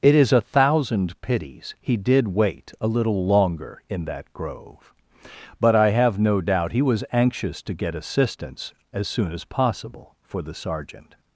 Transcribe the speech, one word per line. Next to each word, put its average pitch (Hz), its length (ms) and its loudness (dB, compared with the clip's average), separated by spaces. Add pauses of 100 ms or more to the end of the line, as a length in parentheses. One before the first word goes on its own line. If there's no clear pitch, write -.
It 143 140 6
is 139 180 4
a 120 80 6
thousand 135 800 0
pities 73 580 -6
he - 160 -2
did 120 340 2
wait 92 520 -2
a 110 60 -2
little 110 400 0
longer 87 600 0
in 87 180 -6
that 71 280 -10
grove, - 600 -12 (680)
but 113 160 6
I 107 160 6
have 117 260 2
no 104 240 2
doubt 87 300 0
he 120 100 0
was 123 220 2 (100)
anxious 120 480 0
to 95 140 -6
get 85 180 -4
assistance - 800 -4 (180)
as 101 160 -6
soon 95 240 -2
as 85 140 -10
possible - 800 -6
for - 180 -8
the 76 140 -10
sergeant. - 600 -10 (200)